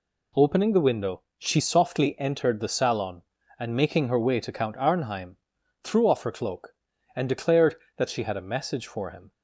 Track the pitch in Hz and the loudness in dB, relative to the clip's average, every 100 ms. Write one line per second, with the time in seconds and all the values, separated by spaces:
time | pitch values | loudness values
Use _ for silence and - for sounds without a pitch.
0 | _ _ _ - 143 180 214 190 135 117 | _ _ _ 2 4 4 2 4 2 2
1 | 98 90 _ _ - 160 - 170 180 - | -4 -6 _ _ -2 0 4 2 2 0
2 | 147 - 139 139 127 107 107 - 127 110 | -2 0 -6 0 -2 0 -4 0 0 0
3 | 92 90 _ _ _ - 120 117 151 165 | -4 -8 _ _ _ -10 -4 0 0 0
4 | 127 123 117 123 - - 110 113 139 180 | 0 0 2 0 -4 -6 -6 0 0 0
5 | 123 98 90 90 _ _ _ _ - 220 | -4 -8 -10 -18 _ _ _ _ -2 2
6 | 226 143 123 - 110 87 - _ _ _ | 4 2 -2 -4 -6 -6 -14 _ _ _
7 | _ - 131 127 - 165 160 - _ - | _ -6 -4 -2 2 4 4 0 _ -6
8 | 127 - 110 98 92 123 - 135 - 113 | -4 -2 -4 -6 -4 -6 -4 -8 -8 -10
9 | 92 85 101 _ | -10 -12 -20 _